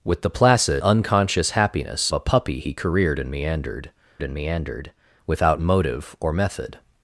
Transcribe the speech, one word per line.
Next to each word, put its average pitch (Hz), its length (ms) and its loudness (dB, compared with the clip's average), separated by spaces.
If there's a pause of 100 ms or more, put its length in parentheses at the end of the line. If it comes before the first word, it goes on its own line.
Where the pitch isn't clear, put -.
With 90 180 0
the 101 80 0
placid 120 540 4
unconscious 101 680 2
happiness - 600 -2
a 73 80 -2
puppy 76 400 0
he 67 140 -6
careered 85 440 0
and 64 120 -6
meandered 69 600 -6 (320)
and 67 120 -6
meandered, 73 580 -6 (360)
without 80 340 2
motive 82 600 0
or 78 120 -2
method. 92 460 -4 (260)